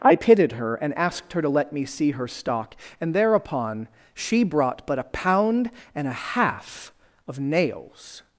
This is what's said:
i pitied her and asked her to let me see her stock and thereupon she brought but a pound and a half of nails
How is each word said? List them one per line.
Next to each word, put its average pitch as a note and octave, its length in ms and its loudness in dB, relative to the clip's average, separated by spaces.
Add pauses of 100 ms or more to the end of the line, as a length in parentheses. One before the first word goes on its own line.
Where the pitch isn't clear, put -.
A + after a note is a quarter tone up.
i E3 140 8
pitied F3+ 380 6
her A#2 240 -4
and D3 180 -4
asked - 400 -4
her E3+ 80 0
to D3 80 0
let C#3+ 220 0
me C#3+ 140 -4
see D3 260 0
her B2 160 -6
stock A#2 460 -6 (260)
and E3 140 -2
thereupon D3 720 0 (260)
she A#3 300 0
brought D3 420 0
but C#3+ 120 -2
a B2 60 -6
pound A3 680 0 (240)
and C#3+ 140 -4
a C3 40 -4
half - 800 -6 (360)
of C3 120 -10
nails C#3 800 -4 (160)